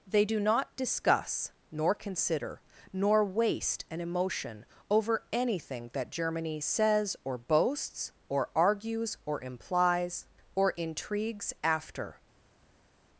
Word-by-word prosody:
They 205 +2 +4
do 215 0 0
not 215 +5 +2
discuss, 260 -1 +2 0.2
nor 155 +4 +2
consider, 180 -6 -2 0.3
nor 205 +3 +4
waste 215 +3 +1
an 165 +2 -4
emotion 170 - -3 0.2
over 220 +2 +2
anything 180 - -2
that 130 -3 -3
Germany 165 -1 -2
says 210 +6 +2
or 130 -1 -3
boasts 155 - +1 0.2
or - - 0
argues 225 +2 +2
or 150 -3 -3
implies 175 +7 0 0.3
or 195 0 +4
intrigues 205 +6 -3
after. 160 0 -1
185 Hz, 110 wpm, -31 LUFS, 160-215 Hz, 0.3 s, They